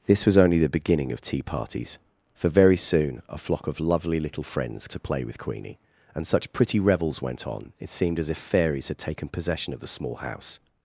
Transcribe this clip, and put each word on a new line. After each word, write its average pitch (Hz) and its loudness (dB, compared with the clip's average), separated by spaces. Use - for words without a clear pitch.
This 101 4
was 98 6
only 90 8
the 80 4
beginning 71 0
of 58 -6
tea 67 -4
parties; - -6
for - 0
very 95 8
soon 73 0
a 78 -10
flock - -4
of - -6
lovely 82 0
little 76 -6
friends 57 -6
to - -8
play 67 -4
with 58 -10
Queenie, 50 -10
and 78 -6
such - 0
pretty 117 2
revels 85 2
went 64 -6
on 53 -8
it - -12
seemed 85 0
as 78 -2
if 80 -2
fairies 80 0
had - -6
taken 78 -6
possession 80 -4
of 64 -10
the 67 -10
small 62 -6
house. - -8